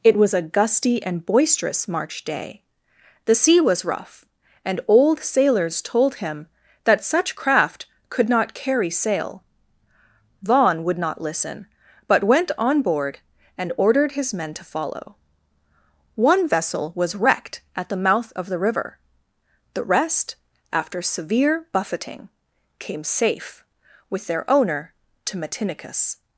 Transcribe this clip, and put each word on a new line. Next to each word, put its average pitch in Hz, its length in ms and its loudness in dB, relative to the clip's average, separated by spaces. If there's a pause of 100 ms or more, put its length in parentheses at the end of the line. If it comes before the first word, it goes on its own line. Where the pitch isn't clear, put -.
It 220 140 6
was 208 160 4
a 180 80 2
gusty 220 640 0
and 175 220 -6
boisterous - 640 0
March 160 360 -8
day, - 400 -10 (640)
the 220 100 4
sea 330 260 6
was 208 260 2
rough, - 400 -8 (380)
and 190 240 -4
old 277 320 6
sailors 226 640 2
told 262 340 0
him 156 320 -8 (380)
that 214 180 4
such - 320 -2
craft 233 500 0 (240)
could 226 200 0
not 233 240 0
carry 247 360 -2
sail. 196 540 -4 (1000)
Vaughan 190 440 2
would 170 120 0
not 170 240 -4
listen, 156 460 -8 (400)
but 196 160 4
went 277 340 4
on 277 240 2
board 147 380 -2 (380)
and 180 200 -6
ordered 269 360 4
his 277 200 -4
men 160 200 -6
to 165 100 -14
follow. - 540 -8 (1000)
One 320 320 4
vessel 165 480 -2
was 175 220 -2
wrecked - 440 -2 (140)
at 175 140 -8
the 196 80 -4
mouth 196 400 0
of 180 100 -8
the 185 120 -4
river; 214 400 -4 (720)
the - 100 -4
rest, - 540 0 (340)
after 160 300 -4
severe 262 720 -2
buffeting, - 560 -6 (500)
came 151 240 -10
safe, - 640 -4 (440)
with 190 180 -6
their 165 220 -4
owner, 170 440 0 (320)
to - 120 -8
Matinicus. - 840 -8 (180)